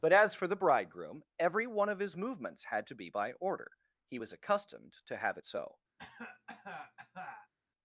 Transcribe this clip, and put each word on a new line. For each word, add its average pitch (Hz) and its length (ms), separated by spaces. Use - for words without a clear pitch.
But 160 100
as 202 220
for - 140
the 185 80
bridegroom, 104 680
every 180 300
one 208 200
of 202 120
his 185 180
movements 165 480
had 107 220
to - 80
be 90 160
by 104 240
order; - 380
he 127 120
was 113 160
accustomed - 600
to 117 100
have 98 220
it - 80
so. - 340